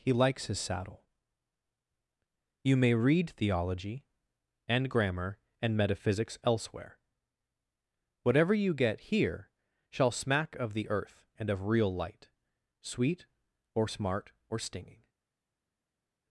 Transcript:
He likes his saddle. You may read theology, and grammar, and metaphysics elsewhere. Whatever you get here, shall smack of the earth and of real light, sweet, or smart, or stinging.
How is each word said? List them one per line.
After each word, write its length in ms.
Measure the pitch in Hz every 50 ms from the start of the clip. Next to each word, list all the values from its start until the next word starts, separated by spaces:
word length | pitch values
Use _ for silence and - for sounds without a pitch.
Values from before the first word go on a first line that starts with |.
| _
He 100 | 131 127
likes 340 | 117 127 131 - - -
his 120 | - 104 -
saddle. 460 | - - 92 90 92 98 - - _ _ _ _ _ _ _ _ _ _ _ _ _ _ _ _ _ _ _ _ _ _ _ _ _ _ _ _ _ _ _ _ _
You 120 | 135 135
may 200 | 131 127 120 120
read 340 | 113 113 131 156 180 180 160
theology, 800 | - - 107 101 95 87 87 90 92 92 95 101 113 135 _ _ _ _ _ _ _ _ _ _ _ _ _
and 220 | - 117 127 135 131
grammar, 480 | 131 120 107 95 90 90 90 95 98 _ _ _ _ _
and 160 | - 117 110
metaphysics 640 | 107 101 101 98 - - 110 101 104 117 - - - -
elsewhere. 540 | 120 117 113 - - - - - - - _ _ _ _ _ _ _ _ _ _ _ _ _ _ _ _ _ _ _ _ _ _ _ _ _ _
Whatever 320 | 123 123 143 165 175 220
you 180 | 214 202 190 165
get 380 | 131 - 110 - - - -
here, 400 | 214 220 147 90 - - - _ _ _ _ _ _ _ _ _
shall 180 | - - 135 123
smack 460 | 117 - - 131 135 147 160 - -
of 180 | - 127 110 104
the 160 | 107 104 -
earth 380 | 107 98 - - - _ _ _ _ _
and 120 | 113 104
of 140 | 101 92 95
real 300 | 104 113 113 107 95 92
light, 360 | 90 85 85 - _ - _ _ _ _ _ _ _ _ _ _ _
sweet, 460 | - - - - 123 139 180 - - _ _ _ _ _ _ _ _ _ _
or 140 | 113 110
smart, 480 | 104 - - 107 92 92 101 - - _ _ _ _
or 100 | 113 113
stinging. 440 | - - - 92 92 101 - _ _ _ _ _ _ _ _ _ _ _ _ _ _ _ _ _ _ _ _ _ _ _ _ _ _ _